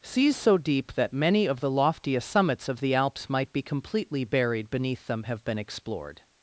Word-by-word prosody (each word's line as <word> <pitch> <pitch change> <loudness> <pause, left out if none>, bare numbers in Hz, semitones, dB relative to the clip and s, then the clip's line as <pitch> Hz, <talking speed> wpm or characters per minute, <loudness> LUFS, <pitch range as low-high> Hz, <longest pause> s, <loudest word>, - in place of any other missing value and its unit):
Seas 280 +2 +3
so 215 -6 +5
deep 145 -5 -1
that 125 - 0
many 170 +10 +4
of 135 -8 -1
the 140 - -1
loftiest 135 -2 +1
summits 195 -8 +2
of 130 -3 -4
the 135 -1 +1
Alps 135 +1 0
might 135 0 -1
be 140 - -2
completely 145 0 -3
buried 115 -3 0
beneath 130 -1 -3
them 115 -3 -4
have 115 -2 -6
been 115 -2 -3
explored. 105 - -9
135 Hz, 195 wpm, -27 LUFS, 125-155 Hz, -, so